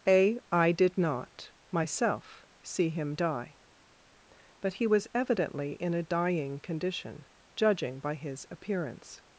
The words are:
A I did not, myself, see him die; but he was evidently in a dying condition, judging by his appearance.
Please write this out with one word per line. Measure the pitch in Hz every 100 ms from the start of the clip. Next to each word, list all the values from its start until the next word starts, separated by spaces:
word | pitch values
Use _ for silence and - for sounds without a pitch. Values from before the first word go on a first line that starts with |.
| -
A | 190 190 240 -
I | 175 170
did | 170 185 -
not, | 165 127 - - - _ _
myself, | - - - 226 117 - - - _
see | - - 165
him | 165 147
die; | 147 170 135 147 - - _ _ _ _ - _ - - _
but | 190
he | - 226
was | 208 -
evidently | 240 254 220 160 139 143
in | - 175
a | 170
dying | 165 170 175 175 139 139
condition, | - 165 180 180 - - 135 _ _
judging | - 214 196 127 135
by | 147
his | 147 143 135 -
appearance. | 170 - 190 143 - - - -